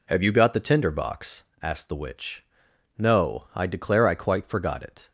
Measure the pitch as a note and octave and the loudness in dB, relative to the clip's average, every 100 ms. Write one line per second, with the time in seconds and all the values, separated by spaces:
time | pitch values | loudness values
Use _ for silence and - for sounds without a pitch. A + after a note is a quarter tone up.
0 | - F#2 G2 G#2+ A#2 - - D3+ E2+ D2 | 0 0 2 4 4 2 2 2 2 -2
1 | - - - - _ _ D#2+ D#2 - D2 | -6 -8 -12 -14 _ _ -8 -6 -8 -8
2 | C#2 - - - _ _ _ _ _ - | -8 -10 -12 -14 _ _ _ _ _ -2
3 | A2 A2 D#2 G#1+ - - F2+ F2+ - G#2+ | 4 4 2 -4 -10 -6 -4 -4 0 4
4 | A2+ F2 - G2 - G#2 E2+ C#2 - - | 4 2 0 -2 -2 -4 -4 -6 -12 -20
5 | - | -20